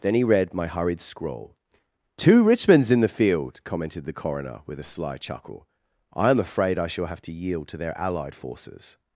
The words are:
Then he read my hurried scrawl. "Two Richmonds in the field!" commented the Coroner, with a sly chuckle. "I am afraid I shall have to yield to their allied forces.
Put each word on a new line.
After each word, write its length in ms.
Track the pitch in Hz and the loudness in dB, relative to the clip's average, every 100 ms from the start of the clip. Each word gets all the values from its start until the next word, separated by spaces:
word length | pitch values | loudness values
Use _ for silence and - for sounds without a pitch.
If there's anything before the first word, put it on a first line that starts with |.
Then 120 | 98 | 2
he 100 | 117 | 2
read 300 | 120 101 92 | 4 4 2
my 140 | 90 85 | -4 -4
hurried 340 | 87 87 87 | -2 -2 -2
scrawl. 540 | - - 80 58 52 _ _ _ _ _ _ - | -8 -8 -8 -8 -14 _ _ _ _ _ _ 2
"Two 260 | 160 233 | 6 8
Richmonds 480 | 214 240 - 160 117 | 6 4 6 6 8
in 80 | 123 | 4
the 80 | 110 | 4
field!" 560 | - 104 85 65 - | 4 2 2 -2 -10
commented 420 | - 85 80 85 | -8 -6 -6 -8
the 80 | 71 | -10
Coroner, 480 | 76 82 71 67 55 | -6 -6 -6 -8 -12
with 140 | - 73 | -12 -12
a 40 | |
sly 340 | 71 - 78 69 | -10 -8 -8 -8
chuckle. 500 | - 62 - 50 _ _ _ _ _ | -10 -12 -12 -18 _ _ _ _ _
"I 160 | - 110 | 0 2
am 100 | 131 | 2
afraid 380 | 92 - 95 90 | 0 0 0 0
I 100 | 85 | -2
shall 180 | - | -4
have 160 | 85 82 | -6 -8
to 100 | - | -12
yield 360 | 82 90 85 73 | -8 -6 -6 -6
to 80 | 78 | -8
their 200 | 82 - | -8 -6
allied 380 | 92 87 69 | -4 -4 -6
forces. 640 | - 65 60 - 50 - - _ | -10 -12 -12 -14 -14 -18 -20 _